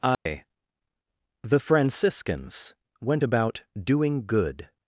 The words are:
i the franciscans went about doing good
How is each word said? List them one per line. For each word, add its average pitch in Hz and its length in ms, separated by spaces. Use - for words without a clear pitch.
i 120 420
the 139 160
franciscans 135 1120
went 143 220
about 113 420
doing 139 500
good 80 420